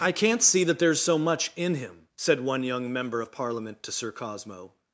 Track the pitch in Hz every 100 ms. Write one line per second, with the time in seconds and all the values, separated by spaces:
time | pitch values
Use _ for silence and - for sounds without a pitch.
0 | 170 180 214 233 - 185 170 160 170 151
1 | - 160 160 156 - - 175 151 110 85
2 | 80 - - 143 127 131 127 123 123 127
3 | 127 117 110 - 120 117 110 104 - -
4 | 113 - 117 104 104 92 92 _ _